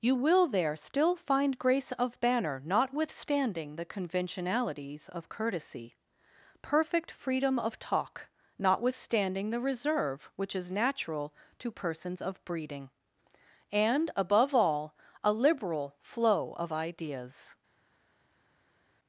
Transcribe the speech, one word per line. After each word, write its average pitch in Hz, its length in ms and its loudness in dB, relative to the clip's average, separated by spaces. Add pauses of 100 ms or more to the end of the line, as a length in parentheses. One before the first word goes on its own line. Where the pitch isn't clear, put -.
You 247 120 4
will 320 320 4
there 170 280 0
still 320 400 2
find 277 440 0
grace 262 320 2
of 247 280 -2
banner 214 460 0
notwithstanding 226 1080 0
the 170 100 -4
conventionalities 180 1200 -4
of 175 200 -8
courtesy, 165 640 -6 (720)
perfect 320 480 0
freedom 262 480 0
of - 180 -2
talk - 500 -2 (300)
notwithstanding 196 920 0
the 233 80 -2
reserve 240 760 -2
which 196 200 -4
is 180 160 -4
natural 180 640 -2 (240)
to 233 120 -6
persons 180 480 -4
of - 260 -6
breeding, 147 440 -6 (840)
and, 233 440 2
above 214 400 4
all, 151 400 2 (280)
a 208 80 4
liberal 214 720 2
flow 202 520 2
of 165 200 -4
ideas. 156 840 -6 (1500)